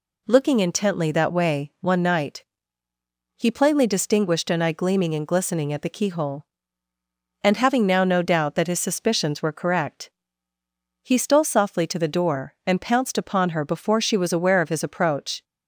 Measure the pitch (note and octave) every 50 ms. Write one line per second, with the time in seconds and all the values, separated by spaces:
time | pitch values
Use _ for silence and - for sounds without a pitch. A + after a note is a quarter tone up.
0 | _ _ _ _ _ G#3+ G#3+ C4+ C4 D#4+ C#4 A3 F#3+ F3 E3 - G#3 G3+ F3 E3
1 | E3 D#3 D3+ E3 D#3+ - F3 F3 F3 E3 D3 C#3 C#3+ C#3+ _ _ - F3+ F#3 F3+
2 | F3 F3+ F3 E3 C#3+ - _ - _ _ _ _ _ _ _ _ _ _ _ _
3 | _ _ _ _ _ _ _ _ - A3+ A3+ - C#4 D4+ D#4 D4 B3+ G3+ G3+ F3+
4 | - _ G#3+ G#3 G#3 F3 E3 D#3+ - - F3 E3 E3 E3 D#3+ - F3+ F#3 G3 G3
5 | F3+ E3 D#3 D3+ D3+ - E3+ F#3 F#3 - F3+ E3 D3 C#3+ D3 C#3+ - E3 - -
6 | G#3 G3 F3 E3+ D3+ C#3+ C#3 D3 - _ _ _ _ _ _ _ _ _ _ _
7 | _ _ _ _ _ _ _ _ - G3+ G#3 G#3 B3 C4 C4+ B3+ G#3+ F#3 F#3 F#3
8 | F#3+ F#3 F3+ F3+ F3 F3 F3 E3 D3+ D3 - - E3 E3+ F3+ - - F#3+ - -
9 | _ A3+ A3+ - - D3+ D3 - - D#3 D3 - - F3 F3+ F3 D3 C3 _ _
10 | - - _ _ _ _ _ _ _ _ _ _ _ _ _ _ _ _ _ _
11 | _ - B3+ B3 - - C#4 D4 D#4 - - A3+ G3+ G3+ - F#3 E3+ D#3 - E3+
12 | E3 D3+ D3 F3 F3 E3+ D3 C3+ C3+ D3 _ _ _ - F#3 F3+ - - A#3 B3+
13 | C4 - - A3 F3+ - - F#3+ F3+ F3 D#3+ D#3+ D3 - E3+ - - - G#3+ A3+
14 | G#3+ - A#3 G3 F3+ E3+ F#3 E3 F3 F#3 F#3+ F#3 D#3+ - E3 D#3 - D3+ - -
15 | F#3 E3 D3 C#3 - - - - _ _ _ _ _